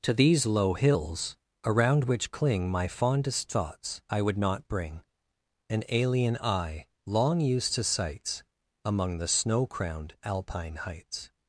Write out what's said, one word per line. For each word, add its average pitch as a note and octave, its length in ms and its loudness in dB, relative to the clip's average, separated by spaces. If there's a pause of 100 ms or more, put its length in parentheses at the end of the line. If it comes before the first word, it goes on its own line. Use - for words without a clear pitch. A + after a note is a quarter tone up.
To C3 100 2
these C#3 340 6
low G#2 260 4
hills, F2+ 640 0 (260)
around A#2+ 420 4
which - 260 -2
cling F#2+ 400 0
My F2+ 160 0
fondest C3+ 640 -2
thoughts, - 580 -6
I G#2 120 0
would G2+ 160 0
not G2 320 -2
bring E2 340 -6 (680)
An A2 200 0
alien B2 480 2
eye F2 500 -4 (180)
long C3 360 2
used B2+ 320 0
to A#2 100 -2
sights - 600 -4 (420)
Among F#2 320 0
the E2 100 -2
snow A#2 380 2
crowned D#2+ 480 -6 (100)
Alpine F2+ 540 -6
heights. - 540 -12 (160)